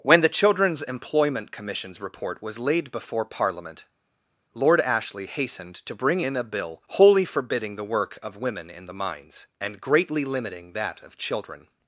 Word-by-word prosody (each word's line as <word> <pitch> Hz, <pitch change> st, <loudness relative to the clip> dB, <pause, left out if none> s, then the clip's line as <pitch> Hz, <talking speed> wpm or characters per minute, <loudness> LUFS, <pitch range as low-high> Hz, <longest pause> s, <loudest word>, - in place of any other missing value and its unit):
When 165 Hz, +5 st, +9 dB
the 160 Hz, -, +6 dB
Children's 195 Hz, -6 st, +4 dB
Employment 140 Hz, -2 st, -1 dB
Commission's 100 Hz, -3 st, -8 dB
Report -, -, -7 dB
was 110 Hz, 0 st, -8 dB
laid 145 Hz, +5 st, 0 dB
before 115 Hz, -1 st, -4 dB
Parliament, 85 Hz, -6 st, -4 dB, 0.7 s
Lord -, -, +5 dB
Ashley 100 Hz, -1 st, -1 dB
hastened 120 Hz, -, -6 dB
to -, -, -7 dB
bring 165 Hz, +8 st, +1 dB
in 135 Hz, -5 st, -2 dB
a 125 Hz, -, -1 dB
bill 85 Hz, -7 st, -6 dB
wholly 195 Hz, -1 st, +8 dB
forbidding 115 Hz, -8 st, -3 dB
the 105 Hz, -, -7 dB
work 110 Hz, +3 st, -2 dB
of 105 Hz, -2 st, -10 dB
women 105 Hz, -8 st, -5 dB
in 90 Hz, +1 st, -15 dB
the 90 Hz, -, -13 dB
mines, 95 Hz, -7 st, -8 dB
and 100 Hz, 0 st, -6 dB
greatly 155 Hz, -2 st, +2 dB
limiting 110 Hz, -10 st, -6 dB
that -, -, -4 dB
of -, -, -21 dB
children. -, -, -6 dB
115 Hz, 165 wpm, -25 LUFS, 95-150 Hz, 0.7 s, When